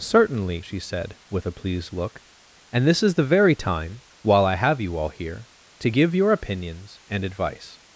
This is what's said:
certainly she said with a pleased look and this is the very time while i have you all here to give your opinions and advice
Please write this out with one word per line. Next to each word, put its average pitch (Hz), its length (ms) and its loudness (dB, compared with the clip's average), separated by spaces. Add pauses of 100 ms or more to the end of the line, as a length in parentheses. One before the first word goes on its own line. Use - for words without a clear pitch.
certainly 101 600 2
she 95 180 -10
said 90 380 -8 (120)
with 95 160 -4
a 92 60 -4
pleased 90 400 -6
look 90 320 -8 (480)
and 123 160 2
this 170 160 4
is 196 120 2
the 165 80 2
very 175 300 4
time 87 480 -4 (200)
while 101 240 6
i 95 100 2
have 131 240 0
you 90 160 -4
all 78 140 -2
here 85 400 -10 (300)
to 127 120 0
give 147 240 2
your 190 180 2
opinions 92 800 -6
and 101 160 -2
advice - 540 -6 (160)